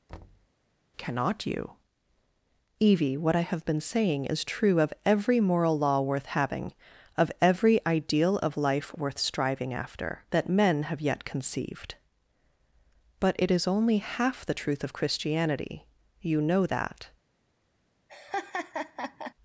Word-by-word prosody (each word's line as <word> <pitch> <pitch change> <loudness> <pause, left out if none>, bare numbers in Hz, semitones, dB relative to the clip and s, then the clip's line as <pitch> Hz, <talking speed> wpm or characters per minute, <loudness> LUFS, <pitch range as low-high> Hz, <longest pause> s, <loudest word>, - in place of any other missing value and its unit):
"Cannot - - -3
you? - - -5 1.1
Evie, 175 -11 +4
what 160 +2 +1
I 170 - +3
have 170 -1 -4
been 155 -2 -1
saying 160 - +1
is 155 0 -2
true 195 -6 +2
of 155 -1 +3
every 210 +4 +4
moral 170 -5 +3
law 140 -2 +3
worth 140 0 -2
having, - - -2 0.4
of 165 0 +3
every 190 +6 +6
ideal 160 +3 +2
of 155 -1 -2
life 145 0 0
worth 140 -3 -4
striving 130 -2 -1
after, 125 - -7
that - - +1
men 180 -5 +4
have 160 +1 -6
yet 145 -3 -2
conceived. 135 -2 -4 1.2
But 190 -1 +2
it 185 +1 +1
is 180 0 +3
only 215 +3 +3
half 245 +4 -2
the 150 - -2
truth 145 0 -3
of 140 - -5
Christianity. 155 0 -2 0.3
You 155 -2 0
know 180 +5 +3
that. - - -5
160 Hz, 125 wpm, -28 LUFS, 145-185 Hz, 1.2 s, every